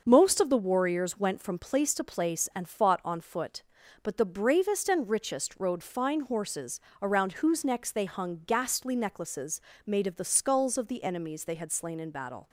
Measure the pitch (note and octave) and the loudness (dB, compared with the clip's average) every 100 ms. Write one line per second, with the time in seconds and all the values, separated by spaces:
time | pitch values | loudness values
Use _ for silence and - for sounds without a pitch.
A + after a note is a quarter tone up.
0 | - B3+ F#4+ - D#4 B3+ F#3 F#3 F3+ F3 | 10 8 8 4 2 2 2 2 2 0
1 | F3+ - G3 F#3+ - F3 - C4+ D4 - | -2 0 -2 -2 -6 -8 -2 0 0 -2
2 | - - E3+ E3 - F#3+ F#3 - G3+ F3+ | -4 -2 -2 -2 -4 -4 -10 2 2 4
3 | - F3 - F3 D3+ - _ _ - - | 0 -6 -6 -6 -6 -8 _ _ -20 -10
4 | - - G3+ F#3 A3+ E4 F#4+ G4+ - F4+ | -8 0 -2 2 2 4 2 0 2 0
5 | G3+ G#3+ - - - - F#3+ F3 - B3 | 2 -2 -2 -6 -6 -2 -2 -2 -6 -2
6 | C4 D#4 C4 A3+ G3+ D3+ B2 - _ _ | 0 -2 -2 -4 -4 -8 -8 -12 _ _
7 | G3+ G3 F#3+ - D#4 D#4+ C#4 A#3+ - A3 | 0 2 2 0 2 2 0 -2 -2 -4
8 | F#3+ - F3+ E3+ E3 A3+ B3+ - B3+ B3 | -4 -4 -6 -6 0 0 0 -4 -2 -2
9 | G#3 - E3+ - C#3+ - - - - G3+ | -2 -4 -8 -8 -8 -10 -12 -14 -2 0
10 | G3 F3 F3+ - - C4 C4+ C4 A3 A#3+ | 0 -4 0 0 2 2 2 0 -4 -4
11 | F#3+ F3+ D#3+ D#3 - D#3+ D#3+ - E3+ E3 | -4 -4 -6 -8 -8 -6 -4 -4 -4 -6
12 | D#3+ D3 B2+ A#2+ - | -8 -8 -8 -10 -14